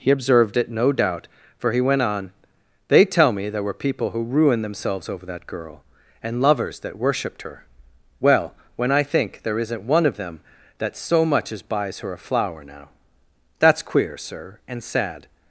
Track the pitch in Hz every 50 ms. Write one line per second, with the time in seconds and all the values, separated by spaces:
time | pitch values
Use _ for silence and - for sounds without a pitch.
0 | - 135 139 139 120 131 127 120 117 104 101 123 117 - 117 110 120 139 139 -
1 | 107 95 87 85 - - _ _ - - _ _ - 120 110 123 127 131 139 139
2 | 127 107 104 101 98 95 _ _ _ _ _ _ _ _ _ _ _ _ 139 165
3 | 196 190 - 175 156 127 104 101 98 104 104 107 101 101 95 - - 139 131 -
4 | 120 104 92 117 117 117 127 151 160 147 123 113 110 104 104 - - 113 98 95
5 | - - 101 92 92 90 87 87 - - 98 87 82 80 76 - _ _ _ _
6 | _ _ _ _ - 117 117 120 131 143 151 127 107 85 76 - - 95 87 104
7 | 117 135 131 - - - - - - 78 71 - - _ _ - - - _ _
8 | _ _ _ _ 131 139 139 107 87 - - _ _ _ _ - 120 127 139 143
9 | 143 - - 160 113 95 - - - 110 107 113 117 107 117 104 101 117 147 170
10 | 165 139 - - 98 87 82 80 _ - _ _ _ _ _ _ - 107 - -
11 | - - 170 165 165 160 147 120 - - 113 95 - _ 113 104 101 98 90 -
12 | - 98 90 87 - - 131 120 107 95 82 78 71 71 71 73 71 - _ _
13 | _ _ _ _ _ _ _ _ _ _ _ _ 156 - 151 - - - - 147
14 | 104 80 73 69 - - 95 80 82 92 104 _ _ - 127 120 117 - - 127
15 | 107 90 80 73 67 _ _ _ _ _